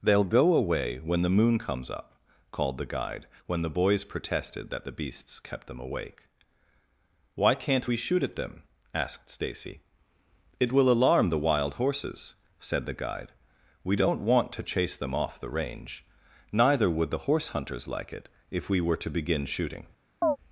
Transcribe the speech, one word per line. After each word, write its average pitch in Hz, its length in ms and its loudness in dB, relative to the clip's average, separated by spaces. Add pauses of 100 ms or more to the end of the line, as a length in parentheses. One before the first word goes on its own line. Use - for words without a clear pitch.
"They'll 101 200 6
go 127 320 6
away 76 420 2
when 80 240 0
the 90 80 4
moon 110 300 6
comes 64 320 -6
up," - 240 -10 (340)
called 67 300 -2
the 71 80 -6
guide 53 400 -6 (180)
when 85 160 -2
the 82 80 0
boys 95 340 2
protested - 680 -6
that - 120 -8
the - 80 -10
beasts - 460 -8
kept - 300 -10
them 65 120 -12
awake. 64 440 -10 (1120)
"Why 104 180 4
can't 131 340 -2
we 120 120 0
shoot 175 260 0
at - 140 -6
them?" - 260 -8 (320)
asked - 340 -4
Stacy. 58 520 -8 (760)
"It 120 140 0
will 131 180 6
alarm 123 420 4
the 78 140 0
wild 73 280 2
horses," - 640 -4 (260)
said 67 240 -2
the 69 80 -6
guide. 53 400 -8 (500)
"We 98 140 0
don't 120 260 2
want 117 300 2
to - 180 -8
chase 90 240 0
them 67 180 -6
off 73 280 -4
the 65 80 -8
range. 62 560 -8 (480)
Neither 117 360 4
would 80 220 0
the 78 180 -4
horse 151 200 2
hunters 69 400 -6
like 50 240 -6
it - 160 -14 (220)
if 90 180 -4
we 98 100 2
were 85 180 2
to - 140 -6
begin 76 340 0
shooting." - 420 -6 (640)